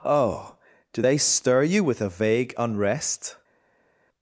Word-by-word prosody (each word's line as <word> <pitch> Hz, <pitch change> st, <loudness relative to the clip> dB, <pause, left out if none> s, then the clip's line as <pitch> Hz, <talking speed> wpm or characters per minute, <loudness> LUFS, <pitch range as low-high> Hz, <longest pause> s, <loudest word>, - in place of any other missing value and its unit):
Oh -, -, -1 dB, 0.4 s
do -, -, -5 dB
they 130 Hz, +4 st, +3 dB
stir 130 Hz, -1 st, +3 dB
you 195 Hz, +7 st, +2 dB
with 125 Hz, -, -2 dB
a 105 Hz, -, -2 dB
vague 110 Hz, +6 st, -1 dB
unrest? 105 Hz, -4 st, -3 dB
120 Hz, 130 wpm, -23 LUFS, 110-135 Hz, 0.4 s, they